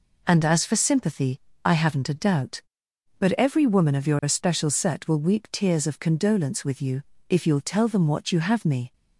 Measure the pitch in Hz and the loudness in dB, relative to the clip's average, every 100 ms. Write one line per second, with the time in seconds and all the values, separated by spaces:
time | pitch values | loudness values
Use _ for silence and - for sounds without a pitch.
0 | _ _ - 170 156 165 - 220 - 277 | _ _ 2 2 4 0 0 -2 0 0
1 | 160 - 131 131 - - 180 165 160 147 | -2 -4 -4 -4 -12 -6 0 2 2 0
2 | 127 143 208 165 127 - _ _ _ _ | -4 -2 0 0 -4 -10 _ _ _ _
3 | _ _ 185 - 269 320 285 196 156 139 | _ _ -2 2 0 2 2 4 2 0
4 | 143 143 143 - 185 156 151 - 185 135 | 0 -2 -2 -2 -2 0 -2 -2 -2 -4
5 | - 156 156 208 - - 190 165 147 139 | -2 0 0 -2 -4 -4 0 0 -2 -4
6 | 165 160 208 214 139 - 143 131 135 131 | -2 0 2 0 -2 -4 -6 -4 -4 -6
7 | - - _ 180 165 143 - 196 226 208 | -8 -20 _ 0 2 0 0 -2 0 2
8 | 156 151 - 170 165 226 165 127 123 _ | 2 0 -2 -2 0 0 0 -2 -6 _
9 | _ | _